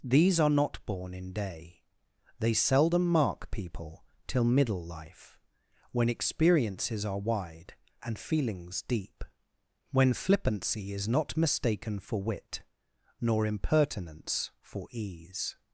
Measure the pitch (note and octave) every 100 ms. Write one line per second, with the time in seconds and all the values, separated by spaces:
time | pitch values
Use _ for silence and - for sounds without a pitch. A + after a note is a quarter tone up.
0 | B2+ C3+ F3+ E3+ D3+ D3 D3 - - F#2+
1 | F#2 F#2 F#2 F#2+ G2 E2 D#2+ - _ _
2 | _ _ _ - A#2 A2+ - C3+ E3 F3
3 | F3 E3 A#2+ - - - F2+ - D#2+ -
4 | - _ - C3 A#2 C3 B2 F#2 E2+ E2
5 | D#2 - - - _ _ _ _ _ A#2+
6 | A#2 A#2+ - - E3 E3+ A2 F#2+ - G#2+
7 | G2+ G2 G2+ A2 F2 D#2+ F2 - _ _
8 | A#2+ A2+ - D#3 B2+ F#2 F2 - - A#2+
9 | F#2 _ - _ _ _ _ _ _ C3
10 | C3 A#2+ - G3 - G#2+ - A2 G2 G2+
11 | G2 C3 - - D#3+ - A#2+ G#2 - G#2
12 | - G#2+ G2 G2 _ - - _ _ _
13 | _ _ A#2 A2 A2 G#2 - D#3 C#3+ G#2
14 | E2+ D#2 - - - _ - G#2 - A#2
15 | G#2 E2 E2+ F#2+ - - _